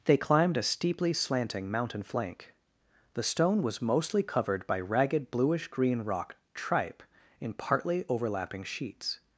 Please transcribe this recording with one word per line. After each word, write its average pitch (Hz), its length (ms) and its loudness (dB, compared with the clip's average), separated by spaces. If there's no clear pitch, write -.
They 147 120 8
climbed 156 400 4
a 110 60 0
steeply 175 500 0
slanting 107 560 -2
mountain 107 340 -2
flank. 98 500 -6
The 120 100 -4
stone 190 380 2
was 113 200 -2
mostly 139 420 2
covered 101 420 0
by 95 140 -2
ragged, 131 500 0
bluish 143 380 0
green 127 340 0
rock 101 340 -4
tripe - 500 -4
in 113 140 -6
partly 175 540 0
overlapping 101 560 -2
sheets. - 560 -8